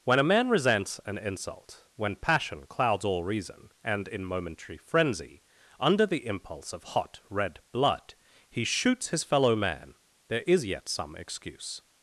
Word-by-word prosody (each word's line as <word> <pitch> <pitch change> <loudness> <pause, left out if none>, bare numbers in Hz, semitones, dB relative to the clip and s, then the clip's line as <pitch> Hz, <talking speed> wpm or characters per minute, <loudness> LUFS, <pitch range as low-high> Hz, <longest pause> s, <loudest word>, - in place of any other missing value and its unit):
When 125 0 +5
a 140 - +7
man 220 - +5
resents 125 - +3
an 100 0 -6
insult, 100 -4 -9
when - - -2
passion 70 - +1
clouds - - +1
all 90 -4 -1
reason, 100 -1 -6
and 100 -3 -2
in 100 0 -7
momentary 90 -3 -7
frenzy, 145 - +1 0.4
under 215 +4 +5
the 170 -7 -2
impulse 100 -4 -7
of - - -12
hot, - - -2
red - - -3
blood, - - +1 0.3
he 120 - -3
shoots 250 - +2
his 170 -3 0
fellow 130 -6 +5
man, 80 -10 -3 0.3
there 115 +1 -2
is 180 0 +5
yet 90 - -5
some - - -4
excuse. - - -9
110 Hz, 160 wpm, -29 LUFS, -, 0.4 s, a